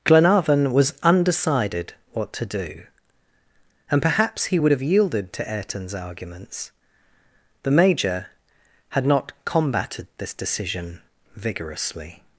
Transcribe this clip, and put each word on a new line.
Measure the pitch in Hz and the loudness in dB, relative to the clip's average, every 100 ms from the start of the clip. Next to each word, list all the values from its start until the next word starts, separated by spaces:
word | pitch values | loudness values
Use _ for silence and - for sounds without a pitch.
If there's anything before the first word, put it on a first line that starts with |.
Glenarvan | - 160 170 202 156 143 139 | 6 6 6 4 4 2 4
was | 127 139 - | 4 2 2
undecided | 170 180 175 170 165 139 104 90 87 - _ | 2 4 2 0 0 0 0 -4 -8 -14 _
what | 113 107 | -6 -6
to | - | -6
do, | 107 101 85 - - _ _ _ _ _ _ _ _ _ _ | -6 -6 -6 -10 -18 _ _ _ _ _ _ _ _ _ _
and | 143 | 0
perhaps | 160 156 220 - | 2 0 0 -2
he | - 180 | -2 2
would | 147 | 4
have | 135 | 2
yielded | 139 196 196 110 92 | 2 2 2 -2 -4
to | - - | -8 -6
Ayrton's | 107 - 101 92 | -6 -6 -8 -6
arguments, | 98 90 87 87 87 107 - - _ _ _ _ _ _ _ _ _ | -8 -8 -10 -10 -12 -14 -14 -14 _ _ _ _ _ _ _ _ _
the | 139 | 2
Major | 147 190 170 95 90 90 _ _ _ _ _ _ | 4 4 2 -2 -4 -8 _ _ _ _ _ _
had | 139 | -2
not | 131 139 - _ | 2 0 0 _
combated | - 165 151 117 - - 90 - | -2 0 0 -2 -4 -10 -14 -12
this | 95 | -12
decision | - 95 - 90 90 85 87 _ _ _ - | -8 -8 -6 -6 -6 -8 -12 _ _ _ -8
vigorously. | 95 87 80 76 - 80 78 - _ | -6 -6 -8 -8 -8 -8 -14 -16 _